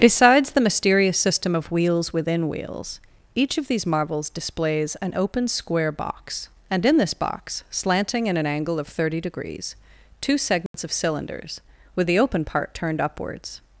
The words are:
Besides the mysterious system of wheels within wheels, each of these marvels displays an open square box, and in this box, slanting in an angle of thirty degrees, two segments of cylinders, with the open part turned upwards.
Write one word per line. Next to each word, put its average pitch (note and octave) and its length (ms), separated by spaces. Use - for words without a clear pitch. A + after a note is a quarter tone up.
Besides B3 520
the C#4 80
mysterious G3 580
system F3+ 360
of D#3+ 160
wheels E3+ 400
within E3 380
wheels, - 500
each C4 240
of C#4+ 80
these A#3 180
marvels D#3 460
displays D#3 680
an F#3 160
open A3 320
square E3 440
box, - 580
and F#3 160
in D#4 100
this G#3 160
box, - 560
slanting G3+ 560
in F#3+ 100
an D#3 120
angle D3+ 320
of D3 80
thirty D#3+ 340
degrees, - 540
two C#4 200
segments - 440
of D#3+ 80
cylinders, - 680
with F3+ 120
the F3 100
open G3+ 260
part - 300
turned D#3+ 260
upwards. - 600